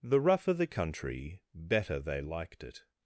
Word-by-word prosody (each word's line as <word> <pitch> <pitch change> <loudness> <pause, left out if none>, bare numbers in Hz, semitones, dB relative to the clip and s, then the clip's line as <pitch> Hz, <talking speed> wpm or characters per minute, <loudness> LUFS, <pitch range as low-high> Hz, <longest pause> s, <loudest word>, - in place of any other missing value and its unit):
The 140 +3 +5
rougher 185 +4 +5
the 175 -1 +2
country, 75 - -5
better 90 +1 0
they 70 0 -4
liked 80 +3 -8
it. - - -14
85 Hz, 155 wpm, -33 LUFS, -, -, The